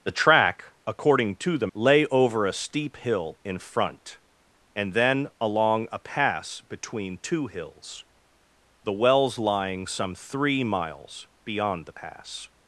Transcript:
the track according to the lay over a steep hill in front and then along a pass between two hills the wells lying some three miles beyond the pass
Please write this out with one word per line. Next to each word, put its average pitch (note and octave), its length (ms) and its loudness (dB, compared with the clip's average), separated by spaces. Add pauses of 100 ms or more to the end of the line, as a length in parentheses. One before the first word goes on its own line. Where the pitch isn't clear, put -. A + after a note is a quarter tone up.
the F#2+ 80 -4
track B2+ 540 4 (220)
according A#2 500 2
to E3+ 220 -2
the G#2+ 160 0
lay C#3 320 4
over A#2 400 2
a F2+ 80 0
steep - 420 -6
hill F2+ 480 -4
in F#2 140 -6
front - 600 -4 (560)
and G2+ 200 -4
then C3 340 2 (120)
along A2 520 2
a G2+ 60 -8
pass - 640 -4
between F#2+ 560 -10
two D#3 280 -4
hills - 580 -14 (800)
the G#2+ 80 -2
wells B2+ 440 4
lying F#2+ 520 0
some F#2 260 -4
three C#3 480 -2
miles E2 640 -4 (160)
beyond G2+ 440 -4
the - 60 -16
pass - 560 -16 (180)